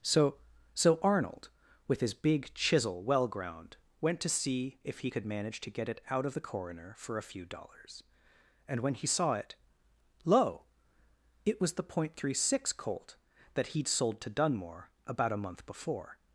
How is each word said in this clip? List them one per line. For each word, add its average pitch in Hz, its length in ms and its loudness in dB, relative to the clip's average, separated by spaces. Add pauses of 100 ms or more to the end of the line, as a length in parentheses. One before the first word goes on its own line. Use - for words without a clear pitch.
So 143 340 4 (380)
so 165 300 6
Arnold, 190 460 2 (380)
with 131 140 2
his 113 120 0
big 151 420 0
chisel 107 480 2
well 127 240 4
ground, 90 500 -8 (220)
went 170 220 2
to 170 80 -2
see 131 540 -2
if - 160 -8
he 127 120 -2
could 107 180 -4
manage 104 360 -4
to 117 100 -10
get 113 180 -4
it - 200 -6
out 131 160 0
of 135 100 -4
the - 80 -4
coroner 87 560 -8
for 113 200 -6
a 104 100 -6
few 90 180 -12
dollars. - 580 -16 (640)
And 123 140 -4
when 135 140 0
he - 120 -6
saw 160 260 2
it, - 220 -4 (680)
lo! 165 380 4 (840)
it 208 160 2
was 175 120 2
the - 100 -4
point 156 320 -2
three 135 180 -2
six - 380 0
Colt - 440 -6 (380)
that 135 140 0
he'd 147 200 -2
sold 113 320 0
to 117 100 -8
Dunmore 101 600 0 (160)
about 117 260 0
a 104 60 -2
month 95 280 -8
before." - 520 -6 (180)